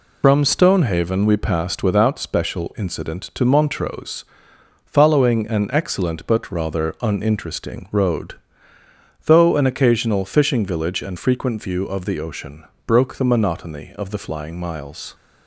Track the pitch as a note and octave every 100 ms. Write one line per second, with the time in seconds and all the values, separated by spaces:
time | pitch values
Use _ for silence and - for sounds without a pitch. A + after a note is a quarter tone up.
0 | _ _ C#3 C#3+ C#3+ - F3+ G3 B2 F2
1 | E2+ F#2 G#2 G#2 - E2+ F2 - F#2+ G2+
2 | A#2 - - - E2 F#2 E2 - F#2 -
3 | D#2 D#2 - - B2 C#3+ D3+ - - -
4 | - - - _ _ _ _ _ _ -
5 | D#3 D3+ B2 A#2 - A2 G#2 D3 D#3+ -
6 | F2 D#2+ - A#2 - F2 D#2+ D#2+ D#2+ -
7 | A2+ G2+ A2 G#2+ D#2+ - - A#1+ - G#2
8 | F#2+ D#2 - - _ _ _ _ _ _
9 | _ _ - D#3+ E3+ D3+ C3 B2 B2+ A#2
10 | A#2 G2+ F#2 D3 C#3+ B2+ F#2+ E2+ D#2+ F#2+
11 | G2 F2+ - B2+ C3 A2 - F2+ F#2+ G2
12 | F#2 E2+ D#2 - C#2+ D2+ - _ - A#2
13 | C3 - B2+ A#2+ G2+ E2 E2+ D2+ - -
14 | G2 G#2 - D#2 D2+ F2 F2 D#2+ C#2 D#2
15 | - - _ _